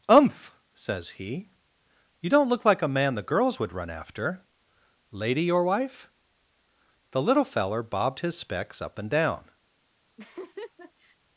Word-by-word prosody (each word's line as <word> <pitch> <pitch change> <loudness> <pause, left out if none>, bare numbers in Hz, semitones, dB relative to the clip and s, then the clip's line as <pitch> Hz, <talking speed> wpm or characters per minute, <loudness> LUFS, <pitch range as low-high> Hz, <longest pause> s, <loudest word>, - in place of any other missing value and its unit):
"'Umph!' - - +7 0.2
says - - -6
he. 130 - -9 0.7
'You - - -4
don't 285 -2 +6
look 245 -1 0
like 205 -4 +6
a 155 - +2
man 135 -1 +1
the 105 - -4
girls 250 - +1
would 90 - -4
run 90 -2 -7
after. 80 -1 -6 0.7
Lady 120 +10 -1
your 175 0 +3
wife?' 210 +9 -2 1.0
"The - - 0
little 275 +1 +4
feller 110 - -2
bobbed 130 +4 -2
his 170 -1 -2
specs - - -6
up - - -9
and 105 +1 -8
down. 155 +4 0
155 Hz, 135 wpm, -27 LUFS, -, 1.0 s, Umph